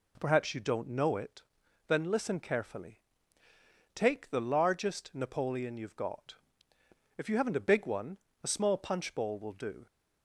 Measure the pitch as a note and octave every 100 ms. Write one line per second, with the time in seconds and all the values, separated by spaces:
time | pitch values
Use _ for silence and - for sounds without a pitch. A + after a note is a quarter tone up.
0 | _ - D3+ D3+ - C3 G#2+ A#2 A#2 B2
1 | D3+ G2+ - - _ _ _ _ _ D#3
2 | E3 G#3+ - F#3 - B2 A2 G#2+ E2+ A2
3 | _ _ _ _ _ _ _ _ _ -
4 | A#3 C#4 - C3 A#2 D3 F3 F#3 G3+ -
5 | - C#3 B2+ - C3 B2+ B2 A#2 G#2+ -
6 | G2+ - - - _ _ _ _ _ _
7 | _ - - A3 B3+ C#3+ - G3+ - G2+
8 | A#2+ G3 _ _ - - G#3 F#3+ - F#3
9 | - - A2 G#2 G#2+ G2 G#2+ C#2 - _
10 | _ _